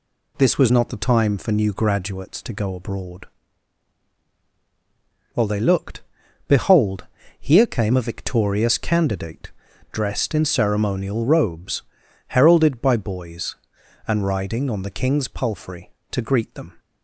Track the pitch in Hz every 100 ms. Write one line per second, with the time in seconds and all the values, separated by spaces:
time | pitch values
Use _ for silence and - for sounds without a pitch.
0 | _ _ _ - 135 - 123 123 120 107
1 | - 117 110 104 - 107 107 98 110 101
2 | 92 95 95 - - 98 101 90 95 98
3 | 92 90 - _ _ _ _ _ _ _
4 | _ _ _ _ _ _ _ _ _ _
5 | _ _ _ - 107 104 120 180 - -
6 | - _ _ _ - 139 - 156 101 95
7 | - _ - _ - 165 233 - 110 127
8 | 113 - - 120 104 101 117 - - 170
9 | 156 92 82 78 - - _ _ - -
10 | 104 107 - 156 156 - 104 104 104 98
11 | 98 107 117 165 107 82 87 - _ _
12 | _ _ _ 127 151 170 156 135 131 120
13 | 104 92 85 87 - - _ _ _ _
14 | - 107 98 95 98 113 139 104 95 -
15 | 127 147 131 - 123 101 - 87 - _
16 | _ - 113 131 - - 85 - _ _